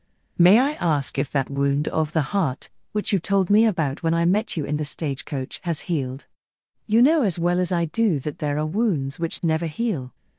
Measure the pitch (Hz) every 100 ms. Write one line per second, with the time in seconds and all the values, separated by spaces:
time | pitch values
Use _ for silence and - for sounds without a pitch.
0 | _ _ _ - 175 220 277 302 175 147
1 | - - 147 139 131 139 139 139 151 -
2 | 156 156 135 202 147 131 - - _ 214
3 | - 196 - 196 185 208 226 180 143 131
4 | 165 165 170 202 220 - - 147 147 -
5 | 151 135 - 139 131 - 175 160 - 165
6 | 127 131 - _ _ _ _ _ - 220
7 | 262 330 220 170 170 180 175 175 170 -
8 | 226 147 151 151 147 147 156 196 233 156
9 | 135 - 165 - 165 156 165 - 233 160
10 | 127 _ _